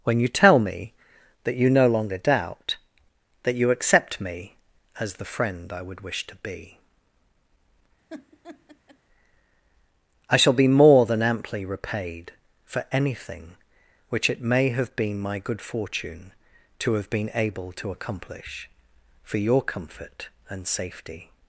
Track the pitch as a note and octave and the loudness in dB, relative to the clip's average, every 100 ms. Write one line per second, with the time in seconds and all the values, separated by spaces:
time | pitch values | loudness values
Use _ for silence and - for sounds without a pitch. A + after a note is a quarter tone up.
0 | - A#2 B2 - G3+ C#3+ G2+ F2 G#2+ _ | 0 0 0 6 8 8 4 -6 -12 _
1 | _ _ _ _ - B2 B2+ C3+ B2+ A2 | _ _ _ _ -6 2 4 6 4 2
2 | G#2+ F#2 - C3 F2 - - - _ _ | -2 -2 2 2 0 -10 -10 -10 _ _
3 | _ _ _ _ - B2 A#2+ B2 - F3+ | _ _ _ _ -4 2 2 2 4 4
4 | - - F#2+ E2+ G2 _ _ _ _ - | 2 -8 -8 -8 -14 _ _ _ _ -8
5 | G#2+ - G2+ - A2+ F2+ F2 F2+ F#2 F#2 | -8 -8 -12 -4 -4 -4 -10 -10 -10 -12
6 | F#2+ - - F#2 G#2+ F2 F2 _ _ _ | -8 -8 -10 -14 -12 -12 -16 _ _ _
7 | _ _ _ _ _ _ _ _ _ _ | _ _ _ _ _ _ _ _ _ _
8 | _ D4+ _ D#4 E4+ - _ D4 _ C#4+ | _ -18 _ _ -20 -20 _ -20 _ _
9 | _ _ _ _ _ _ _ _ _ _ | _ _ _ _ _ _ _ _ _ _
10 | _ _ - C3 D3 B2+ C3+ C3+ D3+ C3+ | _ _ 0 2 4 4 6 8 10 10
11 | A2 A2 A2+ A2+ - G#2+ F#2+ G2 - A2 | 6 2 0 -2 -6 -10 -8 -8 -6 -6
12 | F2+ E2 E2+ _ _ _ _ B2+ - C3+ | -8 -10 -16 _ _ _ _ -8 -2 -2
13 | C#3+ A2+ - E2 E2 F2 _ _ _ _ | 0 -4 -12 -14 -16 -20 _ _ _ _
14 | _ A#2 - B2 A#2 B2+ C3+ A#2+ A#2+ - | _ -2 -2 -2 0 2 2 0 -4 -4
15 | G#2+ G2+ G2+ G2+ F#2+ A2 - A#2 G2+ - | -4 -4 -6 -6 -6 -8 -6 -8 -6 -8
16 | F2 E2 F2+ _ _ _ _ _ - G#2+ | -10 -14 -20 _ _ _ _ _ -2 0
17 | G2 G#2+ G#2+ A#2 A2 F#2+ F2+ - G2+ F2+ | -2 -4 -2 -2 -4 -4 -12 -10 -8 -8
18 | - F#2+ - - - - - _ _ _ | -8 -10 -10 -16 -14 -16 -18 _ _ _
19 | _ _ - A2 G#2 C3 - G#2 D#2 - | _ _ -6 -4 2 0 0 -10 -12 -16
20 | - - - _ - F#2+ F2 - F#2 - | -16 -16 -18 _ -12 -10 -6 -6 -8 -10
21 | - D#2+ - _ | -16 -16 -18 _